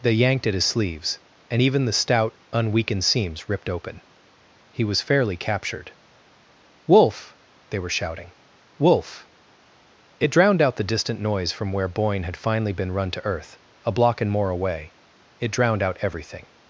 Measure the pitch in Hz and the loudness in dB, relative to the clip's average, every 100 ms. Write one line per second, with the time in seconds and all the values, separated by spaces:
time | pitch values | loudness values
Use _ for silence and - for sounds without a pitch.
0 | 120 113 123 135 113 95 - 117 98 80 | 2 4 2 2 -2 -2 -2 0 -2 -4
1 | - - _ _ _ 117 131 139 123 104 | -8 -10 _ _ _ 2 2 2 0 -2
2 | - 120 113 - _ 117 113 110 113 101 | 0 2 0 -4 _ -2 2 0 0 -2
3 | - 131 92 80 - 101 - 87 - - | 0 0 -2 -8 -6 -6 -4 -8 -8 -16
4 | - _ _ _ _ _ _ - 107 98 | -20 _ _ _ _ _ _ -4 -2 -2
5 | - 139 117 87 - 101 - 87 - - | 0 0 0 -2 -4 -4 -4 -10 -14 -20
6 | _ _ _ _ _ _ _ _ - 202 | _ _ _ _ _ _ _ _ 4 6
7 | 135 - - - _ _ _ 104 90 - | 6 0 -18 -20 _ _ _ -6 -4 -4
8 | 87 82 87 _ _ _ _ - 156 127 | -4 -8 -14 _ _ _ _ 2 4 4
9 | - - - _ _ _ _ _ _ _ | 0 -18 -20 _ _ _ _ _ _ _
10 | _ _ 151 165 196 185 143 - 98 110 | _ _ 2 6 4 6 2 2 -2 -2
11 | - 110 104 101 87 - 101 98 95 90 | -2 -2 -2 0 -2 -4 -4 -2 -2 0
12 | 107 98 87 92 113 110 107 95 92 95 | 0 0 -4 -4 -2 0 0 -2 -2 -2
13 | 95 90 107 85 - - _ _ - 104 | -2 -4 -4 -6 -8 -20 _ _ -4 2
14 | 120 117 107 104 98 90 95 82 78 _ | 2 2 0 0 0 -2 -2 -4 -10 _
15 | _ _ _ _ 117 113 120 107 95 - | _ _ _ _ -4 0 2 2 0 0
16 | 101 82 - 80 - _ | -4 -4 -12 -16 -18 _